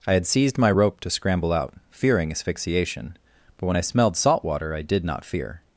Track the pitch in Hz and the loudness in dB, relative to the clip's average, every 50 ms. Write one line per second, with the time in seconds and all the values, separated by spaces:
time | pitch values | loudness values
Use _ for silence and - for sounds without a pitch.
0 | - - 190 92 87 - - 135 139 139 - - 123 107 98 98 104 101 - _ | 0 2 2 2 2 2 2 2 2 2 2 2 2 4 4 4 4 2 0 _
1 | - 87 - - - 95 92 90 82 82 85 80 67 - - - _ _ _ - | -8 -6 -6 -4 -2 0 0 0 0 0 0 -2 -2 -6 -10 -20 _ _ _ -2
2 | - 135 123 92 80 78 80 - - 95 85 - - - 85 90 87 - - - | 0 2 2 2 0 -2 -6 -6 -6 -6 -6 -4 -4 -2 0 0 0 -2 -6 -10
3 | 58 - 87 _ _ _ _ _ _ - _ - - 90 90 87 87 - - 123 | -12 -12 -14 _ _ _ _ _ _ -20 _ -6 -4 0 0 0 -2 0 2 4
4 | 117 107 87 - - 139 160 - - 82 76 73 80 78 80 78 78 76 101 98 | 4 4 2 2 2 2 2 2 0 -4 -4 -4 -4 -6 -6 -8 -2 -2 -2 0
5 | 82 85 73 - - - - 85 64 50 - - _ _ _ | 0 -2 -6 -6 -8 -6 -6 -6 -6 -6 -10 -16 _ _ _